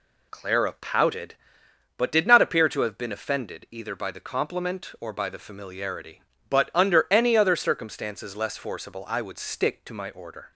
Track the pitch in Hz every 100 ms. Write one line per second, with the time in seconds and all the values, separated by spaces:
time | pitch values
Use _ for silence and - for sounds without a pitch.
0 | _ _ _ - 98 117 104 - - 110
1 | 156 92 85 - _ _ _ _ _ -
2 | 123 160 170 240 185 165 160 147 117 98
3 | 117 104 - 139 101 78 - 117 107 98
4 | 95 92 - 127 151 180 180 185 - -
5 | 117 104 98 92 - 101 98 92 98 90
6 | 80 78 _ _ _ 135 131 170 196 170
7 | - 208 240 226 190 170 - 151 110 -
8 | 107 104 104 101 110 - 110 92 - 95
9 | 95 117 104 90 - - 160 - - 110
10 | 98 92 87 76 -